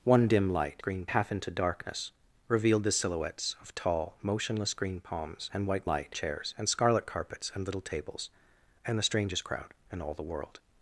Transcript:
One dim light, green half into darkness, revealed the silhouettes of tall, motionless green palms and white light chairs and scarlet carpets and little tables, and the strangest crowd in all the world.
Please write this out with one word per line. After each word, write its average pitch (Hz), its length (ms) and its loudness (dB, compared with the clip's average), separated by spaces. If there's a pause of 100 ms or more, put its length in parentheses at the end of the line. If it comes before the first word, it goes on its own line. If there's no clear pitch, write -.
One 123 240 8
dim 101 240 6
light, 76 300 0
green 95 280 -4
half - 260 0
into 95 180 -4
darkness, - 600 -4 (360)
revealed 110 360 4
the 104 80 4
silhouettes 85 680 -2
of - 140 -18
tall, 82 480 0
motionless 104 500 0
green 92 280 -4
palms 80 520 -8
and 101 140 0
white 95 220 0
light 73 300 -2
chairs - 480 -6
and 107 100 -2
scarlet 117 380 4
carpets - 480 -6
and 98 100 -4
little 95 160 -4
tables, - 480 -6 (560)
and 117 140 0
the 107 100 2
strangest 101 360 0
crowd - 280 -6 (180)
in 90 120 -6
all 76 100 -4
the 76 100 -6
world. 78 380 -6 (220)